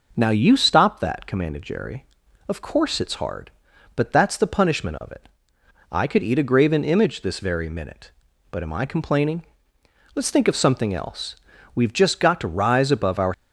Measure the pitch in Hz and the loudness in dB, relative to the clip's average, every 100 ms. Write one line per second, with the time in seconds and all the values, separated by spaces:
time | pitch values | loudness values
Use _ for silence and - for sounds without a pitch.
0 | _ - 113 110 151 262 - 160 185 - | _ -2 0 4 4 4 6 6 4 0
1 | 85 - - 98 82 73 - 50 52 131 | -6 -6 -6 -4 -4 -6 -8 -10 -8 -12
2 | _ _ _ _ - 202 - 285 320 - | _ _ _ _ -8 -8 -2 -2 -2 -4
3 | - - 53 50 - _ _ _ _ - | -6 -6 -8 -8 -16 _ _ _ _ -4
4 | 117 143 202 - 196 - 180 151 85 76 | 2 4 2 0 -2 2 2 0 -6 -10
5 | - - - _ _ _ _ _ _ 87 | -12 -16 -20 _ _ _ _ _ _ -2
6 | 113 214 101 131 131 131 151 156 143 180 | 0 0 2 0 2 2 4 2 0 2
7 | 202 - 95 - 95 85 82 82 78 - | 0 -2 -6 -4 -4 -4 -4 -8 -12 -16
8 | - _ _ _ _ 90 82 80 131 165 | -20 _ _ _ _ -8 -6 -6 -4 -6
9 | - 143 147 165 - _ _ _ _ _ | -2 -2 0 -4 -12 _ _ _ _ _
10 | _ - - 302 214 - 156 135 110 90 | _ -6 0 2 2 2 2 2 -2 -4
11 | - - - - _ - - - 117 - | -8 -10 -14 -14 _ -20 -10 -2 -2 2
12 | 190 - 165 175 92 80 107 123 135 135 | 2 4 2 2 -4 -2 2 2 2 2
13 | 98 95 92 - _ | 0 0 -2 -2 _